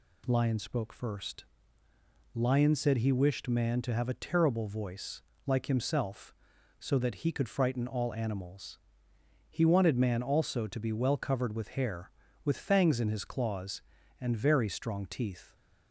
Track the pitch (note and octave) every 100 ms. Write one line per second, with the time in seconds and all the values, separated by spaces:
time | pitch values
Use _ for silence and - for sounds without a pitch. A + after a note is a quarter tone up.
0 | _ _ B2 A#2+ A#2 A2 - A#2+ A2 -
1 | A#2 G2+ - - - _ _ _ _ _
2 | _ _ _ A#2 A#2+ C#3 D3 D3+ D3 C3
3 | B2+ B2+ C#3+ - - A#2+ A#2 A#2+ A#2+ A#2
4 | A#2+ A#2+ - F3 D#3+ A2+ G#2+ G#2+ G2+ F#2+
5 | - - _ _ - C3+ - C3 - D3+
6 | G2+ - - _ _ _ _ _ - C3+
7 | B2 G#2+ E3 - B2 - C3 B2+ A#2+ B2
8 | A#2+ A2+ A2+ G2+ F2+ F#2+ - - _ _
9 | _ _ _ _ _ - D#3+ F3+ F3+ B2
10 | B2+ A#2 B2 D3 - B2 A2 - A2+ A2
11 | B2+ C#3 - C3 B2 A2 G#2+ - B2 F2
12 | F#2 _ _ _ - C#3 - G3 F3 A#2+
13 | A2 G#2+ - - A#2 F#2+ G2 - _ _
14 | _ _ B2 A2+ C3 D3 G#2+ - A#2+ G2+
15 | G2 - A2+ F2+ - _ _ _ _